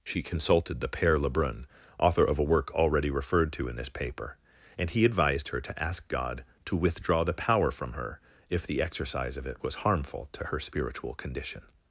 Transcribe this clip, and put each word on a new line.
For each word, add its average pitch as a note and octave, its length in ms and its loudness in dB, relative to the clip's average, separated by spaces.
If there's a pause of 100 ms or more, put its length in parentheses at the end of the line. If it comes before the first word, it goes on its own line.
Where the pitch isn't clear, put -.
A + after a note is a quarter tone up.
She E2 200 -4
consulted E2 580 2
the - 60 -2
Père D#2+ 320 4
Lebrun, C2 480 -2 (320)
author E2+ 260 6
of D2 140 2
a D2+ 40 2
work D#2+ 300 2
already D2+ 380 2
referred D2+ 420 2
to B1 140 -4
in A#1+ 80 -6
this A#1+ 140 -8
paper, - 480 -6 (400)
and F2 120 -2
he A2+ 160 4
advised D#2 440 2
her B1+ 120 -4
to - 220 -8
ask E2 240 -4
God B1+ 360 -4 (220)
to - 100 -2
withdraw E2+ 480 2
the E2+ 100 0
power G2 380 2
from B1+ 220 -8
her, A#1+ 260 -8 (300)
if E2+ 180 -2
the C2+ 140 -2
exercise C2 560 -4
of C2 80 -8
it C2 180 -8
was C2+ 120 -4
harmful - 580 -2
to - 140 -8
her C#2+ 120 -4
spiritual B1 540 -4
condition. - 500 -8 (260)